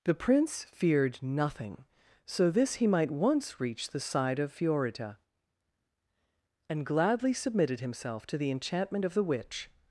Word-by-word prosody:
The 170 - +3
Prince 275 - +3
feared 140 -7 +1
nothing 135 -4 -4 0.4
so 180 -2 +3
this 250 +8 +3
he 235 - +2
might 165 -6 +3
once 260 - +1
reach 120 -3 -4
the 145 - -6
side 130 0 -1
of 145 0 -2
Fiorita, 130 -10 -2 1.5
and 155 -3 -3
gladly 220 - +2
submitted 190 - 0
himself 120 -3 -7
to 155 - -3
the 145 -2 -1
enchantment 190 +9 -3
of 185 -2 -1
the 210 - +3
Witch. 145 - -4
150 Hz, 145 wpm, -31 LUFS, 130-195 Hz, 1.5 s, The